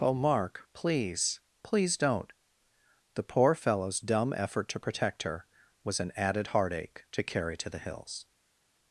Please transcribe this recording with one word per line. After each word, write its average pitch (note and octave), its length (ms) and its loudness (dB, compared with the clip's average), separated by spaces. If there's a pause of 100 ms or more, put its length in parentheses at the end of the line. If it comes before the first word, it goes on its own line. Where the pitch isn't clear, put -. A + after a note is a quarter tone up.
"Oh, C3 140 4
Mark, B2+ 580 0
please, B2+ 680 0 (200)
please - 340 2
don't!" - 380 0 (800)
The G#2+ 100 -2
poor C3 300 4
fellow's G2 460 0
dumb A2 340 2
effort G2+ 380 -2
to - 100 -6
protect - 440 -2
her E2 220 -6 (380)
was G2+ 160 -2
an F2+ 140 -4
added G2+ 340 0
heartache F2 680 -2
to - 100 -2
carry E2 340 -2
to - 140 -8
the - 80 -10
Hills. - 480 -12 (640)